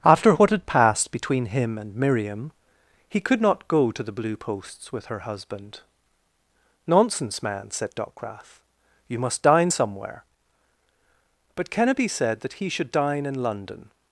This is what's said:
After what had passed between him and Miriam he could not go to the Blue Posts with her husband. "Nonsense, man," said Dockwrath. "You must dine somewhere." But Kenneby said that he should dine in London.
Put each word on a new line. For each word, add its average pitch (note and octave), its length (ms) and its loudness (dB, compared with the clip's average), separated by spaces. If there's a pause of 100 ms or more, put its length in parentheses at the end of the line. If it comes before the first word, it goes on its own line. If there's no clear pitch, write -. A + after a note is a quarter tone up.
After E3+ 300 8
what G3+ 180 6
had G#3+ 160 -2
passed A2+ 460 4
between B2 340 -2
him A2+ 320 -2
and G#2+ 160 -12
Miriam A#2 580 -2 (580)
he G#3 100 -2
could A#3+ 220 0
not G3+ 260 0
go C#3 240 2
to A#2 100 -10
the A2 100 -8
Blue A2 240 -6
Posts - 560 -10
with A2+ 140 -10
her G#2+ 140 -10
husband. G2+ 640 -12 (1040)
"Nonsense, E3+ 540 2
man," G2+ 300 -8
said - 240 -6
Dockwrath. - 580 -10 (540)
"You A#2+ 100 -6
must B2 240 -4
dine E3+ 300 6
somewhere." G#2 540 -4 (1300)
But E3+ 160 -6
Kenneby B3 380 0
said A2+ 320 -2
that - 120 -8
he F#3+ 160 -6
should D3+ 220 -6
dine C#3+ 340 0
in C3+ 160 -6
London. G#2 480 -6 (220)